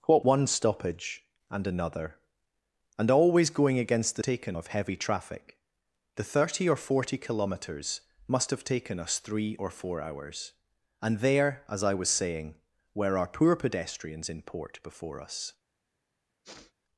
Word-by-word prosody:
What 155 -5 +7
one 135 +1 +6
stoppage 90 -8 0 0.2
and 100 -1 -5
another, 85 -4 -4 0.8
and 110 - +2
always 170 +3 +7
going 145 -5 +3
against 115 0 +2
the - - -3
taken 120 -7 -2
of 85 0 -8
heavy 100 -2 -3
traffic, - - -5 0.6
the - - -4
thirty 165 +5 +2
or 155 - +4
forty 135 0 0
kilometres 100 - -4 0.3
must 130 0 +2
have 140 - -3
taken 120 -6 -3
us 85 0 -1
three 105 0 -4
or 95 -2 -6
four 90 -3 -6
hours; 70 -2 -9 0.5
and 110 0 0
there, 140 +3 +3
as 105 -1 -4
I 100 -1 +2
was 90 -1 +1
saying, 80 -2 0 0.4
were 100 -2 0
our 90 - 0
poor 170 +2 +5
pedestrians 80 - -5
in 80 -2 -11
port - - -11
before - - -11
us. - - -7
105 Hz, 145 wpm, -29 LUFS, 90-135 Hz, 0.8 s, What